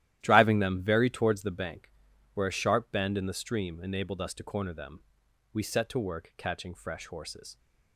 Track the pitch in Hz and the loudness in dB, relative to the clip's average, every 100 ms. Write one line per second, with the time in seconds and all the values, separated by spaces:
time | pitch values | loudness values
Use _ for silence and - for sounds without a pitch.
0 | _ _ - 110 110 104 95 92 95 110 | _ _ 8 8 8 4 2 0 2 4
1 | 127 - 113 101 101 90 90 - - _ | 4 2 0 2 -4 -6 -8 -10 -20 _
2 | _ _ _ - 95 - 104 113 - 104 | _ _ _ -2 -2 0 2 2 2 -2
3 | 98 101 95 90 - 113 90 82 90 95 | 0 -2 -4 -6 -4 -4 -4 -6 -6 -4
4 | 95 92 87 - - 104 95 78 71 78 | -4 -6 -8 -8 -6 -4 -4 -6 -12 -14
5 | _ _ _ _ _ 110 101 117 117 131 | _ _ _ _ _ -6 -2 -2 -2 -4
6 | 98 82 - - 95 87 92 85 90 80 | -4 -6 -12 -8 -6 -6 -10 -10 -10 -10
7 | - 82 - - - - _ _ _ | -10 -12 -12 -14 -18 -20 _ _ _